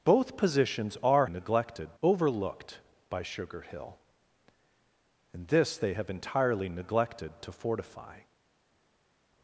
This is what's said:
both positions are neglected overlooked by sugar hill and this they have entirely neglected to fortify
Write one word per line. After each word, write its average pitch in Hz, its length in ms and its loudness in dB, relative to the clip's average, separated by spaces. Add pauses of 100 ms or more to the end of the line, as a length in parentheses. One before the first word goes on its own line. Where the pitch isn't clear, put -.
both 240 340 4
positions 135 640 2
are 131 240 6
neglected 90 640 -2 (120)
overlooked 147 760 0 (300)
by 90 120 -4
sugar 87 400 -10
hill - 360 -14 (1400)
and 87 140 -12
this 156 300 4
they 98 160 0
have 98 180 -4
entirely 101 580 0
neglected 90 640 -2 (100)
to - 100 -12
fortify - 760 -8 (1160)